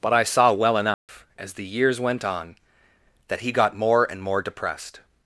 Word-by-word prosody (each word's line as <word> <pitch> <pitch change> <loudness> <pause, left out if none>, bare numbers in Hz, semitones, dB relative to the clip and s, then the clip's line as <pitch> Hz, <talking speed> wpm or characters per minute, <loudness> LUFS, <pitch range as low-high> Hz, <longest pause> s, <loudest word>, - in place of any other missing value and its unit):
But - - 0
I 120 - +6
saw 125 -1 +5
well 115 0 +2
enough 105 0 -4
as 95 -1 -12
the 100 - -11
years 125 +6 0
went 125 -2 -2
on 85 -4 -6 0.7
that - - -5
he 125 +1 -3
got 105 -5 +2
more 115 +3 +4
and 95 -5 -5
more 95 0 -2
depressed. - - -8
110 Hz, 195 wpm, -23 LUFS, 95-125 Hz, 0.7 s, I